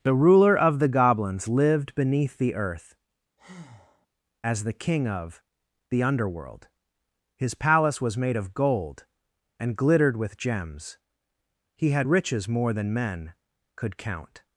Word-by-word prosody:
The 130 0 +3
ruler 195 +8 +8
of 160 -4 +3
the 150 - +4
goblins 110 -7 +2
lived 145 +4 +2
beneath 140 -1 -1
the 125 -3 -1
earth, 95 -6 -7 1.5
as 115 -2 -2
the 115 +1 -4
king 150 +1 -2
of 85 -4 -8 0.5
the 125 0 0
underworld. 110 - -4 0.7
His 125 -3 -4
palace 155 -1 +3
was 120 -5 -3
made 125 -1 -2
of 95 -3 -6
gold 120 - -2 0.5
and 115 -1 -5
glittered 145 -1 +3
with 105 -2 -7
gems. 85 - -7 0.8
He 160 -2 0
had 140 -2 0
riches 135 - 0
more 120 0 -1
than 105 0 -4
men 95 -9 -5 0.4
could - - -8
count. - - -11
125 Hz, 135 wpm, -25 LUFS, 105-140 Hz, 1.5 s, ruler